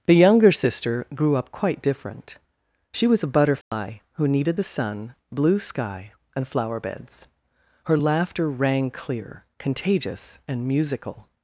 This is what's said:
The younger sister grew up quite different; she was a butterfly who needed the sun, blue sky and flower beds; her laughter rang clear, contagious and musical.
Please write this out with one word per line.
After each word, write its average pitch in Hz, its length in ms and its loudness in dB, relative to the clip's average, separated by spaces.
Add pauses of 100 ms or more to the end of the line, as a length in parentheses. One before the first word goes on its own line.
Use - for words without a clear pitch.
The 170 80 8
younger 202 360 8
sister 120 600 -2
grew 147 220 0
up 127 160 -4
quite - 300 -4
different; - 580 -6 (520)
she - 140 0
was 233 160 4
a 139 120 -4
butterfly 113 680 0 (140)
who 151 140 -2
needed 143 300 0
the 190 80 -4
sun, 110 520 -6 (180)
blue 156 260 2
sky 104 540 -8 (240)
and 131 100 -4
flower 117 320 -4
beds; - 480 -12 (580)
her 160 120 2
laughter 156 560 0
rang 135 400 0
clear, - 540 -10 (120)
contagious 139 920 -4
and 123 180 -4
musical. 139 600 -4 (160)